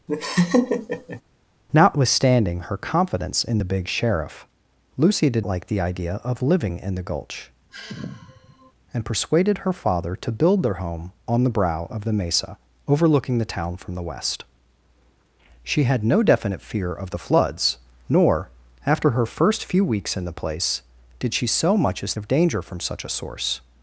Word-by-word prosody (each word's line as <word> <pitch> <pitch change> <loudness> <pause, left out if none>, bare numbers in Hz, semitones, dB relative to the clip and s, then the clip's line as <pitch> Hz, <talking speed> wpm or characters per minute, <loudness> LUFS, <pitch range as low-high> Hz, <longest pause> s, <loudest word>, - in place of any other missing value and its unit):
Notwithstanding 125 - +5
her 100 +2 -6
confidence 180 - 0
in 115 -2 -1
the 100 - 0
big 95 0 -3
Sheriff, 95 -7 -2 0.5
Lucy 160 +1 +4
did 115 -4 -1
like 90 -2 -4
the 105 -2 -2
idea 90 +2 -4
of 125 0 -3
living 130 - +1
in 95 +1 -6
the 90 - -5
gulch, - - -8 1.4
and 115 -3 -4
persuaded 170 - +2
her 190 -1 -1
father 90 - -2
to 125 - -5
build 175 - +3
their 100 - 0
home 85 -1 -8 0.2
on 120 +1 +2
the 130 - +3
brow 85 -7 -1
of 110 -1 -8
the 110 - -1
mesa 90 -5 0 0.3
overlooking 145 -5 +3
the 110 - -3
town 85 +1 -5
from 90 -1 -11
the 90 - -6
west. 85 - -4 1.2
She 145 - +1
had 125 -3 +1
no 155 - +4
definite 100 - +2
fear 90 -5 -4
of 95 -2 -9
the 85 - -6
floods 75 -4 +2 0.3
nor, - - +3 0.3
after 150 0 +3
her 120 -1 +1
first 215 - +1
few 185 +2 +2
weeks 110 - -1
in 95 -2 -5
the 85 - -6
place, 80 -4 -2 0.3
did 125 -3 -3
she 120 - 0
so 170 - +3
much 185 - 0
as 100 - -1
of 105 -1 -7
danger 160 +9 +2
from 90 -3 -11
such - - -4
a - - -8
source. - - -3
110 Hz, 165 wpm, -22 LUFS, 90-140 Hz, 1.4 s, Notwithstanding